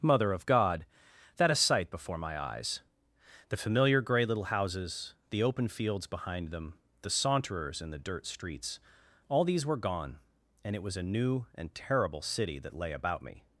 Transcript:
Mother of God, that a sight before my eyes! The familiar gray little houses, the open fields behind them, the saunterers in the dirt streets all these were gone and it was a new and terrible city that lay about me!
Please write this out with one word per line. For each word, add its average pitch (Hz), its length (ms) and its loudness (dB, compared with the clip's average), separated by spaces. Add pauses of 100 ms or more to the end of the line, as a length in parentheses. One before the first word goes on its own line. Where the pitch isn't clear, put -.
Mother 123 300 6
of 92 140 -4
God, 95 400 4 (520)
that 170 140 6
a 151 40 4
sight 110 340 4
before 87 280 -6
my 80 220 -4
eyes! 58 420 -6 (680)
The - 80 -2
familiar 135 440 4
gray 120 240 4
little 107 200 0
houses, 95 720 -2 (140)
the 107 140 2
open 123 240 2
fields 107 400 -2
behind 90 420 -6
them, 80 260 -8 (260)
the 101 80 -8
saunterers 101 720 0
in 82 80 -8
the 76 100 -8
dirt 85 260 -6
streets - 540 -8 (520)
all 151 140 4
these 175 200 0
were 151 120 0
gone 85 420 -4 (440)
and 104 120 -2
it 95 80 -6
was 95 140 -6
a 90 60 -4
new 120 420 0 (100)
and 82 180 -8
terrible 92 480 0
city 85 380 -4
that 65 160 -12
lay 82 160 -4
about 76 320 -4
me! 58 200 -14 (160)